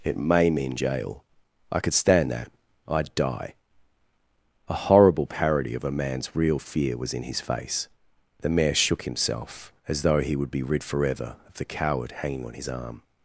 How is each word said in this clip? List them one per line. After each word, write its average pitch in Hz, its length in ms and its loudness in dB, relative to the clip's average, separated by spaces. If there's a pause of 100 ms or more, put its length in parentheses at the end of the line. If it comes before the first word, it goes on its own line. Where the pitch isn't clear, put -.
It 65 140 -2
may 85 320 4
mean 67 260 0
jail. 64 480 -4 (480)
I 87 80 0
could 85 140 -2
stand 82 380 4
that. 60 200 -8 (360)
I'd 76 280 -2
die." 65 400 -2 (1120)
A 92 60 -6
horrible 90 520 8
parody 71 480 0
of 64 100 -6
a 69 80 -4
man's 67 440 -4
real 80 240 2
fear 67 360 -2
was 64 180 -6
in 62 100 -6
his 62 160 -6
face. - 480 -6 (540)
The 76 80 -2
mayor 80 240 2
shook - 300 0
himself - 720 -6 (140)
as 73 160 -4
though 76 180 4
he 71 160 0
would 69 160 -2
be 67 120 -4
rid 71 200 -2
forever 67 540 -4 (100)
of - 60 -20
the - 120 -8
coward 71 460 -4
hanging 67 340 -6
on 58 80 -12
his 65 140 -10
arm. 60 360 -8 (200)